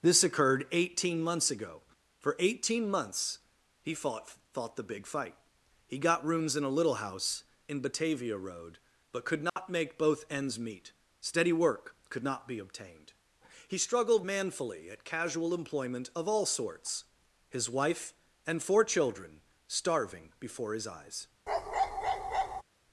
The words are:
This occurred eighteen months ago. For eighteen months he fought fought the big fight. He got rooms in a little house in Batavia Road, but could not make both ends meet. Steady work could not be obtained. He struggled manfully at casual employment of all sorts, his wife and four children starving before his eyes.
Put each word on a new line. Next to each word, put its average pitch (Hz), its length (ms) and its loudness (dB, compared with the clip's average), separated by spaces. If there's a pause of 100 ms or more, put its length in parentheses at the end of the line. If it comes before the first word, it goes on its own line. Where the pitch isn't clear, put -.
This 175 200 8
occurred 135 480 4
eighteen 175 500 0
months 170 300 2
ago. 98 320 -8 (360)
For 151 200 2
eighteen 226 500 2
months 143 480 -2 (460)
he 165 100 -4
fought 123 440 -6 (140)
fought 117 240 -6
the 110 140 -8
big 101 160 -8
fight. 127 300 -6 (500)
He 131 140 -8
got 165 260 4
rooms 160 300 2
in 147 80 0
a 135 120 0
little 156 200 4
house 98 480 -4 (240)
in 143 140 -4
Batavia 131 540 -2
Road, 87 440 -10 (320)
but 123 140 -6
could 156 180 -2
not - 260 -4
make 165 300 -2
both 156 280 4
ends 139 300 -4
meet. 110 340 -10 (280)
Steady 170 340 2
work 165 420 2 (140)
could 127 160 -6
not 135 240 -4
be 117 120 -6
obtained. 90 520 -16 (560)
He 190 80 -4
struggled 226 500 4
manfully 139 680 -4
at - 120 -16
casual 165 480 -2
employment 131 600 -4
of 165 140 -2
all 214 180 4
sorts, - 600 -4 (440)
his 117 200 -2
wife 139 440 0 (320)
and 165 160 0
four 208 220 4
children 98 600 0 (220)
starving 95 760 -2
before 117 320 -6
his 110 140 -4
eyes. 85 420 -12 (1600)